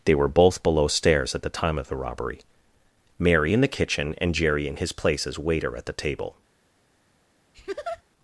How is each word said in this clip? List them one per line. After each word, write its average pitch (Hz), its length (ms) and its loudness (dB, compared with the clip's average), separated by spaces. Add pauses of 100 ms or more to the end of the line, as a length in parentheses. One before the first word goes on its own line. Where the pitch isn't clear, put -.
They 82 100 6
were 71 120 2
both 85 360 6
below 76 240 2
stairs 73 480 2
at 73 80 -8
the 76 60 -6
time 80 280 -2
of 67 100 -8
the - 80 -8
robbery. 62 440 -8 (800)
Mary 85 340 4
in 113 80 4
the 139 80 4
kitchen 76 500 -4
and 90 160 0
Jerry 76 320 0
in 71 120 -8
his 87 160 -6
place - 320 -2
as 69 120 -8
waiter 73 380 -2
at 58 100 -12
the - 60 -6
table. 65 440 -6 (1900)